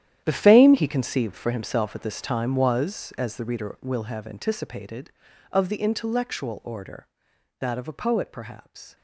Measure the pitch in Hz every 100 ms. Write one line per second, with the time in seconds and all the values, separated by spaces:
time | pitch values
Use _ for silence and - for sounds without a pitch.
0 | _ _ - 143 202 226 277 277 147 143
1 | - 135 110 - 120 120 107 123 107 107
2 | 110 - - 120 117 135 131 120 165 -
3 | - - 123 - 113 120 104 - 131 123
4 | 107 110 107 104 - 214 - 104 101 117
5 | 151 _ _ - _ 196 185 202 214 220
6 | 226 240 247 - 127 110 - 110 95 -
7 | _ _ _ _ _ _ 127 120 127 -
8 | 233 226 - - 110 110 _ - - _